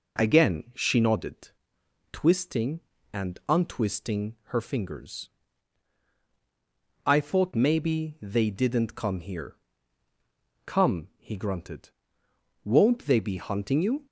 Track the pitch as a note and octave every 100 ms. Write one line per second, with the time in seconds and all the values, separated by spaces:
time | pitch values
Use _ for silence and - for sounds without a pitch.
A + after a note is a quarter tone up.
0 | _ - A2 D3+ C#3 D#2+ - - - A#2+
1 | A2+ A2 - - - _ _ _ _ _
2 | _ - D3+ F3+ - A#2+ A#2 E3 _ _
3 | _ G2+ F#2+ F2+ - E3 E3+ - G#2+ -
4 | - G#2 G#2 A2+ _ A#2+ - C3 F2+ C#2
5 | C#2 - - _ _ _ _ _ _ _
6 | _ _ _ _ _ _ _ _ _ _
7 | C#3+ D3 - F#3+ F#3 A#2 C#3 D#3+ D#3+ D#3+
8 | D#3 D3+ G2+ A2 A2 G2 B2+ A#2+ A2+ -
9 | G#2+ F#2+ E2 F2 B1+ _ _ _ _ _
10 | _ _ _ _ _ _ - F#3+ F3 F2+
11 | D#2+ _ - G2+ G2+ F2+ - D#2 - _
12 | _ _ _ _ _ _ G#2 B2+ A3 A#3+
13 | - A#2+ G2 F#2 - G2+ G2+ C#3 G3 C#4+
14 | -